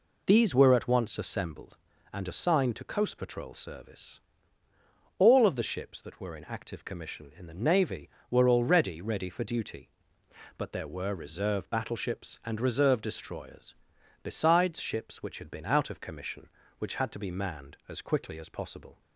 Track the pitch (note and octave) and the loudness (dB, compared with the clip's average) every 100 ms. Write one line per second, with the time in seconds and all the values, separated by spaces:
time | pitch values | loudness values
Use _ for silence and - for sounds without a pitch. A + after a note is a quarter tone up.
0 | _ _ - A3 A3+ B2 C3+ B2 - B2 | _ _ 6 6 6 8 8 8 4 2
1 | A2+ - - - E2+ C2+ B1 - _ _ | 2 -4 -2 -2 -4 -6 -16 -20 _ _
2 | _ G2 F#2 - - D#3 C3 - - - | _ -6 -4 -2 2 2 2 -2 -6 -2
3 | G#3+ - - - C2+ - - C#2+ C2 - | -2 -4 -8 -8 -10 -10 -10 -12 -14 -16
4 | - - _ _ _ _ _ _ _ _ | -16 -16 _ _ _ _ _ _ _ _
5 | _ _ G3+ C4 G#3+ B2+ A2 - C#2+ - | _ _ 8 8 6 2 -4 -4 -8 -12
6 | - - F#2 D#2 D#2+ A#2 - F2+ - F2+ | -14 -12 -10 -10 -8 -10 -8 -12 -8 -8
7 | D#2+ - C#2+ - F2 E2 B2+ G3 D#3 E2+ | -8 -10 -14 -16 -14 -2 2 2 2 -4
8 | D2 _ _ B2 B2 B2 A#2+ F3 A#2 E2 | -10 _ _ 4 6 4 4 4 2 -4
9 | G2 G#2 F#2 - A2+ A#2+ G#2+ C#2 - _ | -4 -2 -4 -4 -2 -2 -2 -10 -18 _
10 | _ _ _ - - - G2+ F#2+ D2+ F2 | _ _ _ -20 -20 -8 -6 -4 -6 -4
11 | F#2+ F#2+ D2 D#2+ G#2 G2+ - A2+ A2 A#2 | -4 -4 -6 -2 0 0 0 -4 -2 -4
12 | - A#2 - - A#2 G#2+ B2+ A#2 C#3+ B2 | -4 -4 -8 -10 -6 0 0 4 4 4
13 | A2 - - E2 C2+ - - - _ _ | 0 -6 -8 -10 -10 -12 -14 -14 _ _
14 | _ _ - - D#3+ E3+ F3+ - - A2+ | _ _ -6 0 4 4 4 -2 -4 -4
15 | - - G2 - D#2 D#2+ E2+ C#3+ - G2 | -6 -10 -10 -8 -10 -8 0 0 0 -8
16 | - D2+ - - - _ _ _ G#2+ - | -8 -8 -10 -12 -16 _ _ _ -6 -2
17 | C3 G#2 G2 F#2 F#2+ D2+ C#2 - - E2 | -4 -2 -4 -2 -4 -6 -14 -18 -12 -12
18 | - D3 - D#2+ D#2+ - F#2 D2+ C#2+ - | -2 -2 -2 -10 -10 -8 -8 -8 -14 -20
19 | _ | _